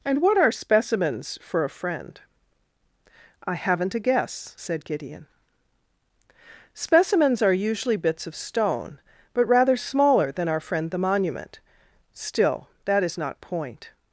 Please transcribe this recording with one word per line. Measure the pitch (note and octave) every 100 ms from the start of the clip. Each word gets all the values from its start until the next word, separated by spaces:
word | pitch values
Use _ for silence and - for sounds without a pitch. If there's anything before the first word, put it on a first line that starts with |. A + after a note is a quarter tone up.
And | C#4 C#4
what | F4 G#4
are | C4+
specimens | - - G#3+ G#3+ G#3+ E3 A#2+ D3 -
for | - E3+
a | C#3+
friend?' | - F3+ D#3+ - - _ _ _ _ _ _ _ _ _ _ _ _
'I | -
haven't | F3+ - F3 F#3
a | A3+
guess,' | A3 B3+ B2+ - - -
said | - D#3+
Gideon. | - D3+ C#3 D3+ D#3 _ _ _ _ _ _ _ _ _ _ _ - - _
'Specimens | - - E4 F#4 F4+ C#4+ A#3+
are | G#3
usually | F#3 G#3 A3 B3+ G#3+
bits | E3 D#3+ -
of | -
stone, | - A3+ G#3 B2 E2 C#3+ _ _ _
but | - A#3+
rather | B3 B3+ B3
smaller | - C4+ C#4+ B3 C#3
than | D#3+ E3+
our | D#3
friend | - E3 E3
the | F3+
monument. | F#3 G3 F#3 A#2 - - _ _ _ _ _
Still, | - - - F3 B2+ - _
that | - G3+
is | F3 F3+
not | C#3+ -
point. | - F3 C#3 A2 - _ _